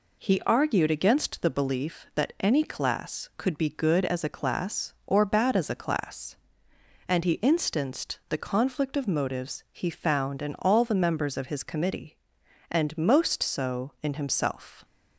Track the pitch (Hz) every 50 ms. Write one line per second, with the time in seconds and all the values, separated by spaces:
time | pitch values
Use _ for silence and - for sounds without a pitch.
0 | _ _ _ _ - - 190 190 - - 220 262 302 302 240 190 156 151 156 151
1 | - 196 254 302 - - - - - 160 135 143 139 135 135 127 139 165 - -
2 | - - _ - 143 - - _ - 202 247 302 302 - - - 143 127 120 -
3 | - - - - - - _ - - 190 151 - 156 147 - - - 156 165 185
4 | 185 - 180 170 - 147 - - - 131 120 - - 208 - - - - _ _
5 | _ - - 202 208 202 - 214 233 262 262 196 151 - 127 - - - - -
6 | - - - - - - - _ _ _ _ _ _ _ _ _ _ _ - -
7 | _ - 180 170 160 180 160 - - 262 320 349 - - - 156 139 131 123 -
8 | - - - _ _ _ 160 151 - - - 208 247 269 - - 277 269 - 285
9 | 262 202 170 151 139 127 131 127 127 135 - - _ _ _ - - 170 - -
10 | - 170 151 143 135 139 139 135 143 147 - - - 185 202 226 240 - 214 185
11 | 180 170 165 151 151 143 - 143 131 - 151 135 - - - 151 160 190 - -
12 | - 151 _ _ _ _ _ _ _ _ _ _ _ _ - 170 156 151 151 -
13 | 160 190 254 320 330 - - - - - - - 131 127 127 123 127 143 _ _
14 | - 147 135 147 143 139 - - - - - - - - - - - _ _ _
15 | _ _ _